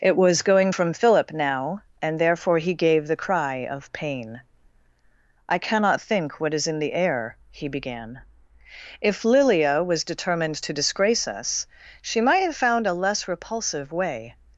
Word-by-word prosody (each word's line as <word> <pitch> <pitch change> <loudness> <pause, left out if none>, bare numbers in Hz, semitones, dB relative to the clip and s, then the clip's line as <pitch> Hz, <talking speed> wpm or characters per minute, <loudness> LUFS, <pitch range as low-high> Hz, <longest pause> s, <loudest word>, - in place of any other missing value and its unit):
It 190 -1 +4
was 180 -3 +5
going 190 -1 +4
from 180 -3 0
Philip 220 -2 +4
now, 145 +6 -3 0.2
and 155 +1 -3
therefore 170 +1 +3
he 180 +3 -1
gave 160 -2 +2
the 160 - -1
cry 140 -9 -2
of 140 0 -10
pain. 125 -6 -8 1.1
"I 175 - +2
cannot 210 +1 +1
think 185 -11 -3
what 155 -1 -2
is 155 0 0
in 155 -1 -3
the 145 - -3
air," 125 -10 -2
he 150 - -10
began. 130 -4 -9 0.8
"If 210 +1 0
Lilia 210 - +4
was 170 -3 -1
determined 165 -2 -3
to 160 - -5
disgrace 195 +10 +2
us, - - -3 0.3
she 225 - -1
might 280 +11 +4
have 340 -6 -1
found 235 -4 +2
a 175 -1 -2
less 195 +1 -1
repulsive 175 -5 -5
way. 140 -11 -5
170 Hz, 160 wpm, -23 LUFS, 145-195 Hz, 1.1 s, was